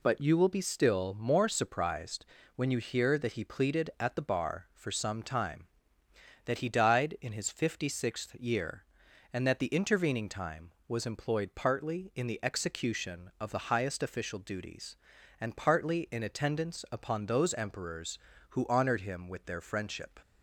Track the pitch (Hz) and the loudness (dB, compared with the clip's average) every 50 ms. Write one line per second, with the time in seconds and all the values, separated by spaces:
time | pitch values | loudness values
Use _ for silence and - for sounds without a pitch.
0 | _ 123 113 - 143 147 160 165 180 190 185 196 180 - - - 160 120 104 92 | _ 2 2 4 4 4 6 6 6 4 4 0 -2 -4 2 4 6 6 6 4
1 | 92 95 98 104 110 123 147 180 208 220 - - - - - - 87 85 82 76 | 0 -2 -4 -4 2 4 4 4 4 2 0 -2 -4 -2 0 0 0 0 0 -4
2 | 87 - - - - _ - - - - _ - 127 131 127 120 113 - - 123 | -6 -8 -10 -12 -12 _ -20 -20 -20 -14 _ -2 0 2 2 0 -2 0 2 2
3 | 120 131 147 147 135 113 - 113 107 - - - 135 139 143 160 160 170 - _ | 4 4 4 2 0 -2 -4 -4 -8 -8 0 0 2 2 2 0 -2 -2 -4 _
4 | 117 127 - - 147 - 98 87 82 76 82 95 - _ _ - - 107 98 - | -2 0 0 -2 -2 0 0 0 0 -2 -4 -6 -12 _ _ -10 -8 -6 -4 -2
5 | - 107 107 113 110 - 131 123 104 85 73 78 87 _ _ _ _ _ _ _ | -2 -2 -2 -4 -6 -2 -2 -2 -2 -2 -6 -10 -16 _ _ _ _ _ _ _
6 | _ _ _ - - - - _ _ - 120 - 131 123 - 120 110 110 117 123 | _ _ _ -20 -20 -20 -20 _ _ -4 -2 -2 -2 0 4 6 6 8 6 6
7 | 143 156 - - - 123 107 107 101 - - - 160 160 - - 151 139 - - | 4 0 -4 -8 -8 -6 -6 -4 -6 -6 -2 0 0 0 0 -2 -4 -4 -2 0
8 | - 120 - - - - - - 127 120 117 101 85 82 - - _ _ _ _ | -2 -2 -2 -2 -10 -10 -12 -6 -2 0 0 0 0 -2 -6 -10 _ _ _ _
9 | - - - - - _ - 123 127 131 127 - 135 110 - 165 202 - 214 190 | -20 -20 -20 -20 -16 _ -4 0 2 2 2 2 2 2 2 0 4 2 2 4
10 | 175 151 131 117 107 98 - 104 92 80 78 80 82 87 _ _ _ - 120 117 | 4 2 2 0 -2 -4 -6 -6 -6 -6 -6 -10 -14 -18 _ _ _ -4 -2 -2
11 | - 120 110 - - - 113 107 101 95 _ - - 131 131 139 147 156 165 185 | -2 -2 -6 -6 -2 0 0 0 0 -2 _ 2 2 4 4 4 0 -4 -4 -6
12 | 190 190 _ - 123 120 110 - - 127 - - - - - - - 120 107 - | -8 -8 _ -4 -2 -2 -2 0 -2 -2 -2 0 -2 -2 -2 0 0 0 0 0
13 | - 95 87 87 90 - _ _ 107 107 - 98 - - 123 117 127 143 - - | -4 -6 -8 -10 -14 -18 _ _ -8 -4 -4 -6 0 2 2 2 2 0 0 -2
14 | 143 - - 120 110 - - 98 95 - 98 92 85 82 - - - - - _ | -4 -4 -2 -6 -6 -6 -8 -10 -6 -6 -6 -6 -6 -10 -14 -14 -16 -16 -16 _
15 | _ - - - - - - _ 113 117 - - - 151 156 - - 156 170 170 | _ -20 -20 -20 -20 -20 -10 _ -8 -8 -8 0 4 4 4 4 2 -2 -2 -2
16 | 156 - - 117 113 101 - - 147 143 151 156 165 170 165 - - _ - - | -4 -4 -6 -6 -6 -6 -4 -2 0 0 0 0 -4 -6 -6 -12 -10 _ -10 -8
17 | - - 113 107 104 98 117 131 165 180 - 120 110 98 - 101 90 85 82 82 | -4 -4 -2 -2 0 0 2 2 2 2 0 -2 -4 -6 -6 -8 -8 -8 -8 -8
18 | 82 - - - - - - - - _ - 127 123 - 120 127 131 135 123 107 | -8 -10 -10 -12 -16 -20 -20 -20 -20 _ -2 -2 0 2 4 4 4 4 2 0
19 | 92 101 92 87 90 87 92 90 _ - 87 85 - - - 107 107 101 - - | -2 -6 -8 -8 -8 -8 -10 -10 _ -8 -8 -8 -6 -2 -2 -2 -2 -2 -8 -10
20 | - - _ - - _ _ _ | -10 -12 _ -20 -20 _ _ _